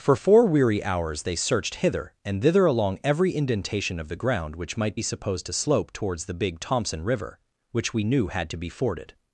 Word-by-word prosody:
For 140 - +5
four 210 - +7
weary 130 - +3
hours 85 -5 -3
they 90 - -4
searched - - 0
hither - - -2
and 100 -1 -4
thither 180 - +6
along 105 - +1
every 165 +5 +2
indentation 100 - -2
of 80 - -10
the - - -6
ground 75 -1 -2
which 85 +6 -8
might 105 -1 -2
be 115 - -6
supposed 90 -4 -4
to 90 - -9
slope 90 - +1
towards 85 -2 -5
the 90 -2 -8
Big 85 -2 -3
Thompson 80 +1 -2
River, 125 +3 -3 0.3
which 115 0 -2
we 110 - +1
knew 125 +3 +2
had 85 0 -5
to - - -6
be 85 +1 -7
forded. 80 -3 -5
100 Hz, 210 wpm, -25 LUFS, 85-130 Hz, 0.3 s, four